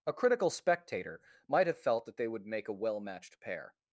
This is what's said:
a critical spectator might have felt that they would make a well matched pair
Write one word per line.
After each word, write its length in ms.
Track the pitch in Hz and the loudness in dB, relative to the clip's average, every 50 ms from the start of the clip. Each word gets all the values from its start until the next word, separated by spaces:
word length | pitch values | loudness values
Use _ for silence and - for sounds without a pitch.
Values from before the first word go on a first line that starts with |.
| _ | _
a 60 | 156 156 | -6 -4
critical 360 | - - 247 240 240 196 165 | 2 4 4 4 4 2 0
spectator 720 | - - _ 175 175 170 _ - - 113 110 - - - _ _ _ _ _ - | 0 2 _ 2 2 2 _ -6 -6 -6 -6 -8 -12 -14 _ _ _ _ _ 2
might 180 | 135 165 190 | 4 4 4
have 100 | 170 156 | 2 0
felt 280 | - - 135 117 117 - | 0 2 2 2 2 0
that 100 | - 101 | -6 -4
they 140 | - 120 113 | -4 -4 -2
would 160 | 113 110 98 | -2 -6 -6
make 220 | 104 110 107 101 - | -6 -6 -6 -4 -6
a 40 | 104 | -6
well 280 | 95 107 113 107 107 | -2 -2 -2 -2 -4
matched 400 | 104 98 95 90 - - - _ | -6 -8 -10 -12 -14 -18 -20 _
pair 340 | - 110 92 78 67 - _ _ _ _ | -10 -10 -10 -10 -10 -14 _ _ _ _